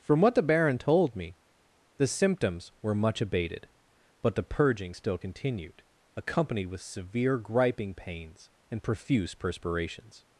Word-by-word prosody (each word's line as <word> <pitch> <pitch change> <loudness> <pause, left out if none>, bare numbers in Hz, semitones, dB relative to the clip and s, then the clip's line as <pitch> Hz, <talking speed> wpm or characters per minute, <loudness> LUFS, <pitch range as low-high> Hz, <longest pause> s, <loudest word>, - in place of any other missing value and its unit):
From 150 0 +4
what 225 +6 +8
the 245 - +6
Baron 155 - +4
told 155 -3 +4
me, 90 0 -9 0.6
the 140 - +4
symptoms 115 - +1
were 105 -3 -1
much 110 +2 +1
abated, 90 -6 -2 0.5
but - - +3
the - - -1
purging 105 -12 +1
still 90 -1 -4
continued, 95 - -7 0.3
accompanied 120 - -1
with 90 0 -10
severe 120 +8 -1
griping 115 -2 +1
pains 85 -3 -13 0.2
and - - -7
profuse - - -1
perspirations. 85 -1 -6
110 Hz, 140 wpm, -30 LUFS, 90-135 Hz, 0.6 s, what